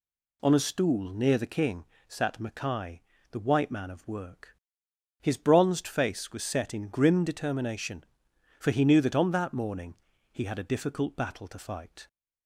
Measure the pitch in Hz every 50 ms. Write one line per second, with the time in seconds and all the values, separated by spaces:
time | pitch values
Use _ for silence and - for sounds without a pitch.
0 | _ _ _ _ _ _ _ _ - 139 147 143 - - - - 185 175 131 101
1 | 95 90 95 104 120 135 135 113 113 - - - 160 127 92 87 82 _ _ _
2 | _ _ - - 123 104 - - 110 110 _ - - 139 127 113 95 87 85 85
3 | _ _ _ _ _ _ - 120 101 123 147 151 147 - 123 104 95 90 92 90
4 | _ - 107 104 92 90 95 _ - - _ _ _ _ _ _ _ _ _ _
5 | _ _ _ _ - 156 131 - _ 147 156 170 185 185 180 156 - - - -
6 | 131 110 92 - - - - 110 - - - 139 110 - - 107 104 101 - 127
7 | 135 160 175 180 175 160 156 - - 147 139 135 127 117 110 104 - - 104 80
8 | _ _ _ _ _ _ _ _ _ _ _ _ - 147 110 123 139 139 151 156
9 | 135 123 127 135 175 190 170 180 180 - - 123 113 104 101 92 87 85 85 _
10 | _ _ _ _ _ _ _ - 117 98 104 98 95 - 131 120 - 143 - -
11 | 139 - _ - 123 110 - - 104 90 - 98 - - 101 82 82 - _ -
12 | - _ _ _ _ _ _ _ _